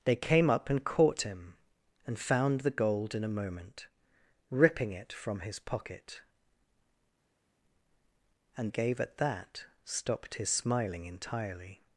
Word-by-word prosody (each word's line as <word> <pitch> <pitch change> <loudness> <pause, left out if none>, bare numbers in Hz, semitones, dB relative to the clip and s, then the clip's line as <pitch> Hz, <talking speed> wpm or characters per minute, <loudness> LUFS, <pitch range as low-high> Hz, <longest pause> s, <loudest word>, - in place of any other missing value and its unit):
They 125 - +4
came 160 +6 +5
up - - +2
and 140 -1 +1
caught 160 +1 +5
him 90 -4 -9 0.5
and 115 - -5
found 135 +4 +2
the 140 -1 0
gold 110 -1 +1
in 110 - -3
a 110 -1 -3
moment, 90 -3 -8 0.6
ripping 135 -4 +5
it 90 - -11
from 105 -4 -6
his 105 -2 -8
pocket; - - -9 2.4
and 115 -4 -3
gave 115 +4 -1
at - - -4
that - - -3 0.2
stopped - - -4
his - - -2
smiling 110 -8 0
entirely. 95 +1 -8
110 Hz, 130 wpm, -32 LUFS, 95-130 Hz, 2.4 s, came